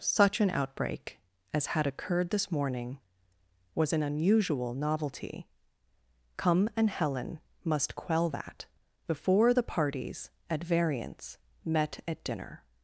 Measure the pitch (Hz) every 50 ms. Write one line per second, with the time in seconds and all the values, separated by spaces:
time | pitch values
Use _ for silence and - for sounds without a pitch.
0 | - - - - 202 202 - - 208 190 - - 139 135 _ - 127 127 - 131
1 | _ - - _ _ _ _ _ _ _ - 151 147 - - 160 147 143 135 -
2 | - - 180 175 180 175 - 202 - - 165 147 143 135 127 123 120 123 127 -
3 | _ _ _ _ _ _ _ _ _ _ _ _ _ _ _ 160 160 147 160 156
4 | 151 143 147 151 160 190 220 226 190 - 151 127 123 120 120 135 147 151 156 156
5 | 156 139 - - - - - - - _ _ _ _ _ _ _ _ _ _ _
6 | _ _ _ _ _ _ _ - - 185 170 180 202 214 - 226 220 214 - -
7 | 170 143 135 131 120 110 - 156 _ _ _ _ _ 165 156 147 - - - -
8 | - - 160 165 170 165 147 - - - - _ - _ _ _ _ _ _ _
9 | _ - 160 - - - 185 202 226 240 247 240 - - - - 151 143 135 131
10 | - - 151 - - - _ _ _ _ 160 151 170 160 170 170 170 160 143 120
11 | 76 69 - - - - - _ _ _ _ _ _ 165 160 156 151 151 - -
12 | _ - 160 - _ - 117 95 69 - - - _ _ _ _